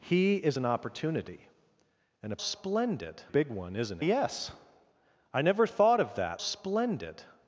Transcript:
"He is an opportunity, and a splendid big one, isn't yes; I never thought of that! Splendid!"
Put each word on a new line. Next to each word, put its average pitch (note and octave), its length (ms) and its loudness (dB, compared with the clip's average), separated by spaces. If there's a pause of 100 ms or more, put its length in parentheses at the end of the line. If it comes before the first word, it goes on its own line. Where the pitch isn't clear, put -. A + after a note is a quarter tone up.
"He F#3+ 360 2
is C#3+ 220 0
an B2+ 80 -2
opportunity, A#2+ 800 -4 (760)
and G#2+ 100 -6
a G2+ 40 -6
splendid G3 880 -4
big C#3+ 240 2
one, F#2 260 -8
isn't G2+ 240 -4
yes; - 540 0 (840)
I B2+ 80 4
never G3+ 240 6
thought A3 340 6
of A#2+ 140 0
that! E2+ 260 -2
Splendid!" A2 840 -4 (240)